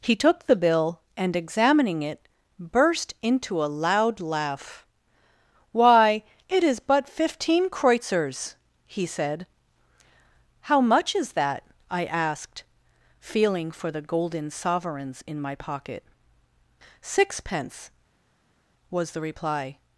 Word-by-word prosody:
He 235 - +3
took 330 +6 +3
the 260 - +7
bill, 165 -2 +1
and 185 -2 -2
examining 220 - +3
it, 150 +1 -8 0.3
burst 265 - +2
into 225 -8 0
a 150 - -1
loud 195 +9 +1
laugh. 150 -5 -6 0.9
"Why, 225 -2 +7 0.3
it 375 -1 +3
is 270 -8 +3
but 275 +2 +2
fifteen 325 +4 0
kreutzers!" 205 - 0 0.3
he 190 - -4
said. 160 0 -5 1.2
"How 290 -2 +3
much 275 - +4
is 345 - -2
that?" 140 -1 -1 0.3
I 175 -1 -2
asked, 160 -2 -4 0.6
feeling 195 -7 0
for 165 0 -7
the 155 -1 -7
golden 165 -1 -4
sovereigns 150 -6 -5
in 150 -2 -8
my 140 0 -6
pocket. 140 0 -10 1.0
"Sixpence!" 395 -1 -2 1.0
was 175 -2 -3
the 160 - -7
reply 150 -3 -6
175 Hz, 115 wpm, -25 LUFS, 155-245 Hz, 1.2 s, the